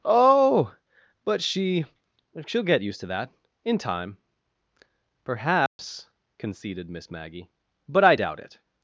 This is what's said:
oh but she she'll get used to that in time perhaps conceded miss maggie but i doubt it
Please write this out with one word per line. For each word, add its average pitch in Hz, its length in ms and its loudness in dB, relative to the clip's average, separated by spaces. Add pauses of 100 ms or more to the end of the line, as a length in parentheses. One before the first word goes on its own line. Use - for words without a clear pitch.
oh 254 680 4 (500)
but - 180 -2
she 185 440 -2 (600)
she'll 233 180 -4
get 170 180 2
used 101 200 -8
to - 60 -10
that 95 240 -6 (340)
in 226 120 0
time 90 400 -6 (1080)
perhaps 135 840 -4 (300)
conceded 92 500 -8
miss 85 220 -14
maggie 82 400 -14 (380)
but 185 160 2
i 180 100 8
doubt 95 300 0
it - 180 -20 (240)